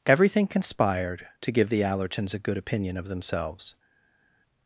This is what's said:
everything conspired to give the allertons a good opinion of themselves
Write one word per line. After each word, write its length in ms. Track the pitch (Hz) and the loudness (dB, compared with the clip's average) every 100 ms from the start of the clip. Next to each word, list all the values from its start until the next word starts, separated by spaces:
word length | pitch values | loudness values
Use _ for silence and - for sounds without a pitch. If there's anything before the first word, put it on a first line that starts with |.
| - | 4
everything 400 | 139 196 214 196 | 6 6 4 0
conspired 800 | 196 - - 107 92 90 87 - _ | 2 0 2 2 2 -4 -8 -14 _
to 100 | - | -2
give 180 | 113 104 | 0 2
the 120 | 110 | 2
allertons 520 | 98 98 95 - 98 | 2 0 -2 -4 -4
a 60 | 101 | -4
good 180 | - 98 | -2 -4
opinion 400 | - 110 95 92 | -4 -4 -2 -6
of 120 | 92 | -6
themselves 640 | 92 - 85 80 78 - - _ _ _ _ _ _ _ _ | -4 -2 -2 -4 -8 -12 -12 _ _ _ _ _ _ _ _